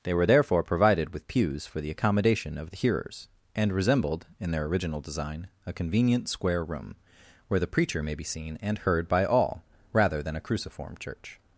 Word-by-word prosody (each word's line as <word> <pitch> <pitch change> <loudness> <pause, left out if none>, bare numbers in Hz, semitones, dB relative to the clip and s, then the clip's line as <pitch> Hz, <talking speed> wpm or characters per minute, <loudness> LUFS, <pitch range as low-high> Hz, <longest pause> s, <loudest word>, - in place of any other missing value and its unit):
They 90 - -2
were 85 0 +3
therefore 90 - +6
provided 85 0 +3
with - - -10
pews 70 +1 -1
for 80 - -7
the 75 0 -6
accommodation 105 +3 +1
of 80 +3 -10
the 95 - -13
hearers, - - -2 0.3
and 105 -2 +1
resembled, 95 - +1
in 90 - -4
their 80 -2 -1
original 80 -2 -2
design, 75 +3 -7 0.2
a 90 - -6
convenient 120 +8 +1
square 85 -3 -1
room, 80 -3 -9 0.5
where 95 - +2
the 90 - -1
preacher 165 - 0
may 75 0 -4
be - - -10
seen 80 -1 -7
and 105 +1 -3
heard 85 -2 0
by 90 +2 +4
all, - - +2 0.3
rather 75 -1 +3
than 80 +1 -6
a - - -7
cruciform - - -6
church. - - -12
85 Hz, 190 wpm, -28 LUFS, 80-100 Hz, 0.5 s, therefore